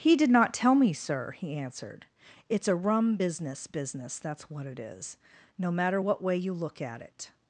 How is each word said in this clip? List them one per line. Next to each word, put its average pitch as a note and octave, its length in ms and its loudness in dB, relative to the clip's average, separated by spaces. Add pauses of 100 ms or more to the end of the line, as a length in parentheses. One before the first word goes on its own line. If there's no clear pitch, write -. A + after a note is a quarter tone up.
"He D#4+ 140 6
did C#4 160 4
not A#3 200 6
tell B3 220 4
me, C4+ 200 6
sir," C3 400 -6
he E3 200 -8
answered. B2 540 -10 (420)
"It's - 180 -2
a G3+ 60 4
rum G#3+ 440 2
business E3+ 520 -4
business, C3+ 540 -8
that's - 280 -8
what C#3+ 200 -10
it B2+ 100 -12
is, G#2+ 400 -12 (400)
no F3+ 140 -2
matter F3+ 280 0
what G3 240 0
way F#3 140 0
you F#3 160 -2
look E3 300 -6
at A#2+ 180 -8
it." - 320 -18 (180)